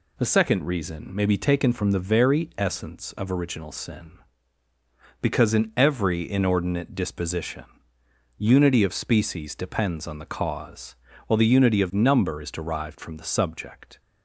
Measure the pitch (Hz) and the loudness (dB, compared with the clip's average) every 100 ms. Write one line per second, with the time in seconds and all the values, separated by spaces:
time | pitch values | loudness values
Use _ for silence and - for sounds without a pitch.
0 | _ _ 120 196 175 98 78 90 80 78 | _ _ 0 2 2 0 0 -4 -4 -10
1 | - 95 104 101 - 143 127 117 101 98 | -8 -2 2 2 2 2 2 2 0 0
2 | 92 110 127 151 170 - 98 - 101 - | 2 4 4 2 -2 -4 -4 -4 -10 -12
3 | - - 98 92 85 - 78 - - 80 | -14 -10 -4 -4 -4 -8 -10 -12 -12 -14
4 | 82 82 _ _ _ _ _ _ _ _ | -16 -20 _ _ _ _ _ _ _ _
5 | _ _ - - 113 110 110 - 147 131 | _ _ -2 2 4 2 0 2 2 2
6 | 98 87 80 98 92 90 90 87 87 95 | 0 0 -2 0 2 2 0 -4 -6 -6
7 | 87 - 85 87 - - - _ _ _ | -6 -4 -4 -4 -6 -12 -16 _ _ _
8 | _ _ _ _ 107 131 143 131 95 - | _ _ _ _ 4 6 6 4 2 -2
9 | - 110 - 87 76 - 92 - 101 82 | 0 0 2 -6 -10 -8 -6 -2 -2 -2
10 | 78 76 76 - 85 76 76 - - - | -8 -12 -10 -4 -4 -4 -10 -16 -18 -20
11 | _ - - 107 113 127 127 104 92 98 | _ -20 -2 2 6 6 6 4 2 2
12 | 123 139 87 78 76 - 80 78 78 - | 4 4 2 -4 -10 -8 -4 -4 -6 -10
13 | - 78 76 - 87 78 - - - - | -14 -12 -6 -2 -2 -4 -14 -16 -20 -20
14 | _ _ | _ _